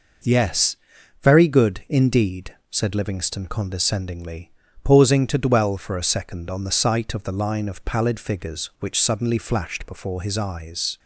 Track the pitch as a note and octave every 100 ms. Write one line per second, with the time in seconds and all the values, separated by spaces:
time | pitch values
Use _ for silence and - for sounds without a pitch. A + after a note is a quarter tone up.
0 | _ _ - B2 G#2+ - - - _ -
1 | _ _ C#3 D3+ E3+ C#3 A2+ F#2+ - C#3
2 | C3 B2 G2+ F#2 - _ _ - G#2 G2+
3 | G2+ F#2+ - - F#2 - F#2+ F2+ - G#2
4 | F#2 E2+ E2+ E2 E2+ _ _ - - C#3
5 | B2+ C#3 C3 C#3 B2 A#2+ G#2 G2 - F#2
6 | F2 G2+ - F2+ E2+ F#2+ F#2+ - A#2+ A2+
7 | A2 G#2+ - F#2+ G#2 G#2+ G#2 F#2 - A#2
8 | A#2 A2+ - G2 E2 D#2 - _ G2+ -
9 | - G#2+ A#2+ A#2 - A2+ E2 - - -
10 | G2 F2+ F#2+ G2 G2+ E2+ D#2+ E2+ - -